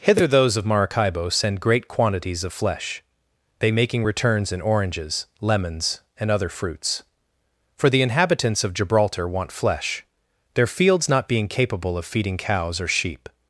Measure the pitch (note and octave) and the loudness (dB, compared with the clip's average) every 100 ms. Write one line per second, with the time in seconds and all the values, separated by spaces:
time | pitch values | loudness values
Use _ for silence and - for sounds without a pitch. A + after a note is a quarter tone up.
0 | - G#3 E3 C3+ C3 G#2+ G#2 G#2 G2 - | 4 4 6 6 4 2 2 2 2 2
1 | G2+ E2+ F2 - G#2+ G2 A2+ A#2+ - - | 0 0 -2 -2 -2 0 2 2 0 0
2 | A2+ F#2+ F#2 F2 F2+ - G#2 E2 - - | 2 0 -4 -6 -6 -2 -2 -2 -8 -12
3 | _ _ _ _ _ _ A2+ A2 A#2+ A#2+ | _ _ _ _ _ _ 2 2 2 2
4 | G#2+ G#2 B2 G#2+ G2+ F2+ F2+ G#2+ F#2+ E2+ | 0 0 0 0 -2 -2 0 0 0 -4
5 | D#2 - - _ G#2 G#2+ F2 D#2+ - - | -6 -8 -10 _ 0 0 -2 -4 -6 -6
6 | _ - G#2+ G#2 F2+ - F#2 D#2 - - | _ -6 -2 0 -2 -6 -8 -6 -8 -8
7 | _ _ _ _ _ _ _ - D3 C3 | _ _ _ _ _ _ _ 0 2 4
8 | B2+ A#2+ F3+ F3+ A#2 G#2 G2+ F2+ G2 A2 | 2 2 2 2 0 -2 -4 -4 0 2
9 | G#2 - F2 F#2 F#2 - A2+ D#2+ - - | 2 -2 -4 -4 -6 -2 -2 -2 -6 -10
10 | _ _ _ _ _ - A#2+ - F#3 F#3 | _ _ _ _ _ 0 0 2 2 4
11 | - C3+ - A#2 G#2 - B2 F#2+ F2+ F2 | 2 0 0 -2 -2 -2 -2 -2 -4 -4
12 | - A2+ G2+ F#2 - G2 E2+ E2+ F2 - | -4 -2 -2 -4 -2 -2 -2 -4 -4 -2
13 | F2+ C#2+ - _ | -4 -8 -18 _